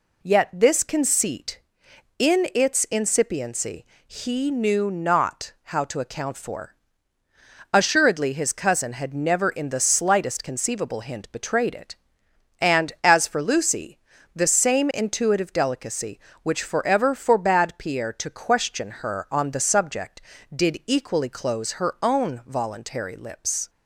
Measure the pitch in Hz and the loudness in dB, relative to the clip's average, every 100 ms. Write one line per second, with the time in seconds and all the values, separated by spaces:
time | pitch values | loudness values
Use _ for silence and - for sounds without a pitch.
0 | _ _ 180 196 - 180 240 320 - 311 | _ _ 4 4 4 4 4 4 -2 0
1 | 269 - 190 120 - - _ _ _ - | 0 0 0 -4 -10 -14 _ _ _ -20
2 | _ _ 269 370 370 240 262 - - 220 | _ _ 4 4 2 2 0 0 -2 -2
3 | 208 - 226 151 120 117 - 87 _ _ | 0 0 0 -2 -6 -6 -8 -8 _ _
4 | _ - 247 247 277 262 214 208 202 175 | _ -10 -6 -2 -2 0 2 2 0 -2
5 | 165 175 117 - - _ - 156 143 147 | 2 2 2 -4 -16 _ -6 -4 -2 -4
6 | 123 - 139 131 - 92 - _ _ _ | -6 -6 -8 -8 -10 -10 -12 _ _ _
7 | _ _ _ _ _ - - 196 196 311 | _ _ _ _ _ -20 2 4 4 4
8 | 294 156 143 139 147 - 196 180 123 123 | 4 4 -2 -2 -4 0 0 0 -2 -6
9 | 135 139 151 180 190 - 143 131 - - | -8 -4 0 2 0 -2 -6 -2 2 2
10 | 175 202 127 - - 131 - 233 151 113 | 4 2 2 -8 -8 -4 -4 -4 -4 -6
11 | 135 117 - - - 226 202 - - - | -8 -12 -10 -12 -2 0 0 -4 -18 -20
12 | _ _ _ _ _ _ 175 165 160 - | _ _ _ _ _ _ 4 4 2 2
13 | 175 165 - 151 156 311 - - - - | 6 6 4 -2 2 2 2 -4 -6 -18
14 | _ _ _ 165 170 - 247 262 285 - | _ _ _ -2 2 2 2 2 0 -2
15 | 214 - 226 202 185 - 135 127 113 - | -4 0 2 2 0 0 -2 -2 -8 -8
16 | 113 101 - _ 156 160 - 165 - 202 | -8 -10 -20 _ -2 -2 -2 -2 2 2
17 | 262 262 - 226 185 185 170 - 165 131 | 2 0 2 4 4 2 2 -2 -6 -4
18 | 113 - 151 - - 240 - - 101 - | -4 -6 -12 -10 0 0 0 -6 -10 -6
19 | 117 98 - 143 143 135 - 202 165 110 | -4 -4 -2 -2 -2 -2 2 2 0 -8
20 | 95 - - - - 135 175 151 - 277 | -10 -14 -20 -20 -16 -2 -2 -2 -2 -2
21 | - 170 131 - 131 113 110 - 180 - | 0 -4 -4 -4 -4 -4 -6 -4 -4 -2
22 | 220 277 220 120 117 131 113 107 113 131 | -2 0 -2 -6 -6 -4 -4 -6 -10 -8
23 | 95 110 113 - - - - _ | -8 -10 -14 -10 -6 -6 -8 _